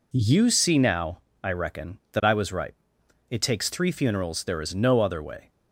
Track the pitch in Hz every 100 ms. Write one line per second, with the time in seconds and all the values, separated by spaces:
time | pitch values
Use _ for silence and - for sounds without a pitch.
0 | _ 127 107 170 240 - - 151 127 85
1 | 82 85 _ _ 98 87 82 - 80 98
2 | _ 107 107 107 95 90 67 _ _ _
3 | _ _ _ 117 - 117 - - 180 -
4 | 131 98 87 - - 82 76 90 123 123
5 | 101 85 73 57 - _ _